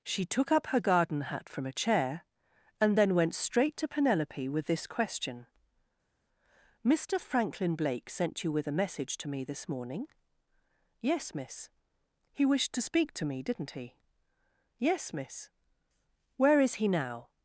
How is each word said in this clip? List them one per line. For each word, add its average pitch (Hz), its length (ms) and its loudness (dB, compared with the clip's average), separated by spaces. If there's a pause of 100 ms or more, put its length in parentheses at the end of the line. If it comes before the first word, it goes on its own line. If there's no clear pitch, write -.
She - 220 -4
took - 260 0
up 311 160 2
her 262 120 2
garden 175 420 2
hat - 260 -6
from - 180 -6
a 131 80 -6
chair, 160 520 0 (540)
and 214 180 4
then 202 160 4
went 170 220 4
straight - 420 0
to 302 100 -4
Penelope 165 640 0
with 151 160 -2
this 165 220 0
question: 123 580 -6 (1400)
"Mister 311 340 2
Franklin 185 560 0
Blake 147 340 -2
sent - 360 -4
you 160 80 0
with 151 140 0
a 147 100 -2
message 180 400 -2
to - 120 -8
me 135 140 -4
this - 240 -8
morning?" 131 400 -6 (920)
"Yes, 294 340 -2
miss." - 340 -10 (600)
"He 285 140 0
wished 269 280 2
to 233 140 -4
speak 320 280 0
to - 100 -4
me, 131 180 -4
didn't 151 280 -4
he?" 123 260 -12 (840)
"Yes, 320 340 -2
miss." - 380 -10 (840)
"Where 285 240 6
is 262 140 4
he 214 120 0
now?" 127 440 -2 (140)